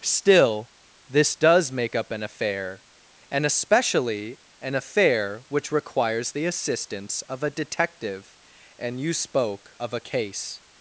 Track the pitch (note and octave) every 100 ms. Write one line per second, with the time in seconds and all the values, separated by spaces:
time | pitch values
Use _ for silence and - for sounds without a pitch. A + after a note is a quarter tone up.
0 | - - G3 F#3+ B2+ G#2+ A2+ _ _ _
1 | - C3+ D3 - D#3 F3 C#3 B2+ A#2+ A#2+
2 | - A2 G#2+ - A2 G2 F#2+ F#2+ _ _
3 | _ _ _ C#3 D3 - - A3 A#3+ D#3+
4 | B2 G#2 G#2+ C3 _ _ C3 C3+ - G#3
5 | F3+ A2+ G2+ G#2+ C3 C#3+ - D3+ - C#3
6 | A2+ A2+ A#2+ D3 E3 E3+ - A#2+ - G2+
7 | G2+ - - C3 D3 C#3+ D3 - E3+ _
8 | A2 G2 - _ _ - - - A#2+ B2
9 | D3+ D#3+ - C#3 A2+ G2 - _ A#2+ A#2
10 | - C3 G#2+ - - - _ _